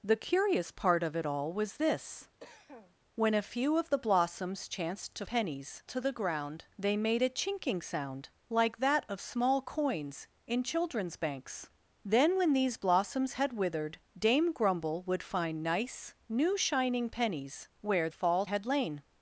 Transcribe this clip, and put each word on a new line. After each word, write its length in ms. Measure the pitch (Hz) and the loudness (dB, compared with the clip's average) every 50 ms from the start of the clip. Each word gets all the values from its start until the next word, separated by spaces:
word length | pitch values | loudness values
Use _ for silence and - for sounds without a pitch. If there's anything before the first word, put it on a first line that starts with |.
| - | 2
The 200 | 196 220 220 - | 0 0 0 2
curious 480 | - 349 370 403 415 349 202 170 - | 0 2 2 4 4 2 0 0 -4
part 320 | - - - 190 175 165 170 | -8 0 4 4 4 4 2
of 120 | 156 147 | 0 -2
it 120 | 165 156 | -2 -2
all 260 | 151 143 143 143 160 175 | 0 -2 -2 -2 -2 -2
was 240 | 202 214 202 - | -2 -2 -4 -2
this: 500 | - 302 311 214 139 - - - - - _ _ _ - - - - - - 285 233 208 _ _ _ _ _ _ | 0 0 0 0 0 -4 -12 -16 -16 -18 _ _ _ -20 -20 -20 -20 -20 -20 -20 -20 -20 _ _ _ _ _ _
When 180 | - 220 220 214 | 0 2 2 2
a 160 | 208 202 - | 2 0 -2
few 280 | - 240 254 294 311 | -4 -2 0 2 2
of 120 | 330 320 - | 0 2 0
the 140 | 285 262 - | -2 0 2
blossoms 640 | 220 196 180 170 175 - - 190 180 196 - - | 4 4 4 4 2 0 -6 -6 -6 -4 -8 -8
chanced 480 | - - - 170 165 190 - - - _ | -10 -6 -4 -4 -4 -4 -6 -10 -12 _
to 100 | - | -10
pennies 600 | 202 - 233 240 214 175 143 135 139 - - - _ | -8 -2 -2 -2 -2 -2 -4 -8 -10 -14 -16 -18 _
to 160 | - - 254 | -8 -8 -4
the 120 | 233 269 | -2 -2
ground, 520 | 262 - 208 180 160 151 147 147 151 160 - _ _ | -2 -2 -2 -2 -2 -2 -4 -6 -8 -10 -14 _ _
they 200 | - 190 202 208 | -4 -2 0 0
made 260 | 214 214 220 226 233 | 0 0 0 2 2
a 80 | 254 254 | 2 0
chinking 500 | 254 - - 403 403 381 - 277 202 175 | 0 -2 -4 -4 -4 -2 -2 -2 -2 -2
sound 500 | - - - 156 143 139 131 135 - - _ _ _ _ | -4 -4 -4 -4 -4 -4 -6 -8 -10 -14 _ _ _ _
like 280 | 226 226 226 226 220 - | 2 2 2 2 0 0
that 280 | 254 269 294 302 - - | 0 2 2 2 0 -4
of 120 | 202 185 | -8 -8
small 420 | - - - 240 240 254 269 269 | -8 -6 -2 0 2 2 2 2
coins 640 | 262 - - 302 294 277 214 156 147 143 143 - - _ _ _ _ - | 0 -4 -2 0 0 0 0 -2 -4 -6 -10 -12 -18 _ _ _ _ -4
in 160 | 233 247 247 | -2 -2 -2
children's 520 | - - 330 349 330 - 226 185 170 - | -2 0 -2 -2 0 0 -2 -2 -2 -4
banks. 540 | - 165 151 139 131 - - - - - - _ _ _ _ _ _ _ | -4 -4 -4 -4 -4 -10 -12 -14 -14 -14 -18 _ _ _ _ _ _ _
Then 320 | 196 202 240 285 330 370 | 2 4 6 6 6 4
when 180 | 381 370 320 277 | 4 4 4 4
these 220 | 269 262 262 226 | 4 2 2 0
blossoms 580 | - - 185 175 185 202 - - 269 269 262 - | 0 2 4 4 4 4 2 -2 -2 -2 -2 0
had 180 | - 277 269 | 0 -2 0
withered, 480 | 254 214 190 175 165 156 151 151 160 - _ _ _ 175 | 0 0 0 0 0 -2 -4 -4 -6 -12 _ _ _ 0
Dame 320 | 208 220 247 294 330 349 | 2 4 4 4 4 2
Grumble 540 | 320 - 226 196 185 170 160 156 156 180 180 | 2 2 2 2 2 2 0 -2 -2 -2 0
would 180 | 185 185 180 | 0 -2 -2
find 400 | - - - 185 170 160 160 156 | -2 -2 -2 0 0 0 -2 -2
nice, 540 | 156 165 165 190 240 254 - - - - - _ _ - | 0 0 0 0 0 -4 -8 -14 -14 -16 -18 _ _ -4
new 300 | 220 240 302 359 403 381 | 0 2 2 2 2 0
shining 500 | - - 302 262 262 254 247 247 240 226 | 0 0 2 2 2 2 0 0 -2 -4
pennies 600 | - 233 240 220 180 143 135 135 - - - - _ _ | -2 -2 -2 0 -2 -4 -6 -8 -12 -14 -16 -20 _ _
where 280 | - 208 202 175 160 165 | -2 2 2 2 2 0
fall 360 | - - - 170 175 180 202 | -2 0 2 2 2 2 2
had 220 | 185 208 208 196 | 0 -2 -2 0
lain. 360 | 240 277 294 247 170 151 143 - _ _ _ | 0 0 0 0 0 -4 -6 -10 _ _ _